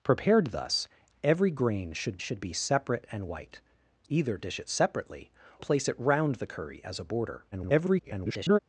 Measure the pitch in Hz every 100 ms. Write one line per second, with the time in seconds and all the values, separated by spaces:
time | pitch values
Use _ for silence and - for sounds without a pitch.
0 | - 123 185 220 143 80 62 - - _
1 | _ _ 143 170 196 139 120 101 85 78
2 | - 98 - 107 95 82 - 139 - 120
3 | - 107 90 78 - - _ _ _ _
4 | _ 156 131 95 95 - - - 165 117
5 | - 71 - _ - - - 143 - -
6 | 123 143 156 117 98 - 76 69 - 92
7 | 82 117 110 - _ 95 92 151 180 190
8 | - 101 92 107 127 302